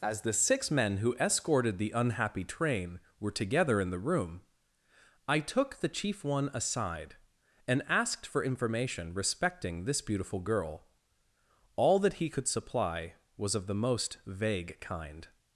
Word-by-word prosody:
As 105 Hz, 0 st, -2 dB
the 110 Hz, 0 st, -1 dB
six 265 Hz, -, +5 dB
men 105 Hz, -9 st, +3 dB
who 120 Hz, +5 st, +1 dB
escorted 135 Hz, -, +3 dB
the 105 Hz, +2 st, -2 dB
unhappy 110 Hz, -4 st, 0 dB
train 90 Hz, -, -2 dB, 0.2 s
were 105 Hz, 0 st, -3 dB
together 110 Hz, 0 st, +3 dB
in 95 Hz, -2 st, -1 dB
the 90 Hz, -, -4 dB
room, 90 Hz, -1 st, -1 dB, 0.9 s
I 145 Hz, +2 st, +4 dB
took 265 Hz, -, 0 dB
the -, -, -1 dB
chief 205 Hz, -1 st, -4 dB
one 140 Hz, 0 st, 0 dB
aside 120 Hz, -, -2 dB, 0.5 s
and 125 Hz, +3 st, +2 dB
asked 230 Hz, +7 st, +2 dB
for 145 Hz, -, -1 dB
information 120 Hz, -8 st, -2 dB
respecting 100 Hz, -, -1 dB
this 145 Hz, 0 st, +1 dB
beautiful 100 Hz, -6 st, -4 dB
girl. 90 Hz, -5 st, -3 dB, 0.9 s
All 190 Hz, +2 st, +6 dB
that 200 Hz, -1 st, +4 dB
he 165 Hz, -6 st, -3 dB
could 135 Hz, -1 st, -4 dB
supply 85 Hz, -9 st, -1 dB, 0.2 s
was 100 Hz, -1 st, 0 dB
of 105 Hz, -4 st, -3 dB
the 100 Hz, -, -2 dB
most 120 Hz, +1 st, 0 dB
vague 95 Hz, -2 st, -3 dB
kind. 80 Hz, -4 st, -9 dB
110 Hz, 150 wpm, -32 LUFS, 95-145 Hz, 0.9 s, All